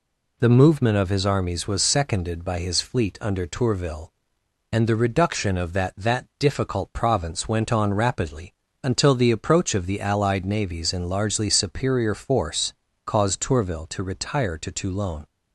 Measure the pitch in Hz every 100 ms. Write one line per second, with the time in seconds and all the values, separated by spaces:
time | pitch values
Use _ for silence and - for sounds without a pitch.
0 | _ _ _ _ 117 120 147 151 117 104
1 | 92 98 98 98 90 87 - 98 - 143
2 | 139 104 85 82 87 90 87 85 - 127
3 | 104 - 110 95 87 - 120 98 87 76
4 | 80 _ _ _ _ _ _ 113 113 110
5 | 120 117 170 - 104 92 87 92 92 -
6 | 104 127 - _ 143 - 110 101 90 -
7 | 117 107 82 - - 110 110 113 104 101
8 | 120 - 82 - 82 _ _ _ 135 120
9 | 147 123 123 113 - 165 - 104 90 101
10 | 101 104 101 98 95 104 98 85 82 92
11 | 87 95 107 - 104 - 104 - 131 131
12 | 110 98 - 131 80 - - _ _ _
13 | - 110 101 - - 131 92 80 78 -
14 | 95 92 - 147 107 82 - - 98 92
15 | 101 78 76 _ _